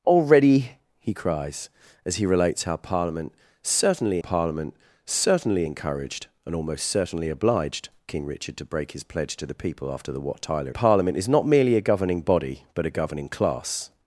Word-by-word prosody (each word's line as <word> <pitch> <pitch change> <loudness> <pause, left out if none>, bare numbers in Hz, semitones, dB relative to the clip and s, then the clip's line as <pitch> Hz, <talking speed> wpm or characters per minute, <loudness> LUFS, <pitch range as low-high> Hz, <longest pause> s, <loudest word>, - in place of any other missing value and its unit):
"Already," 140 -6 +7 0.2
he 110 - -4
cries, 75 -6 -4 0.4
as 90 - -1
he 105 - 0
relates 90 -2 +2
how - - -3
Parliament 85 -3 -4 0.3
"certainly 115 - +3
Parliament 85 -3 -2 0.3
certainly 110 - +2
encouraged, 70 -3 -6 0.2
and 85 - -6
almost 80 -3 -3
certainly 80 -1 -1
obliged" 80 - 0 0.2
King 75 -2 -6
Richard 75 - -9
to - - -9
break - - -6
his - - -10
pledge - - -5
to - - -9
the - - -9
people 70 0 -7
after 65 - -8
the 70 - -7
Wat 70 +1 -7
Tyler 75 -5 -4
Parliament 100 - +3
is 95 +7 -2
not 150 +1 +5
merely 135 -5 +6
a 110 - +4
governing 95 -3 +1
body, 65 -3 0
but 85 - -2
a 80 - -2
governing 75 -3 -5
class. - - -2
85 Hz, 170 wpm, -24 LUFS, 75-110 Hz, 0.4 s, Already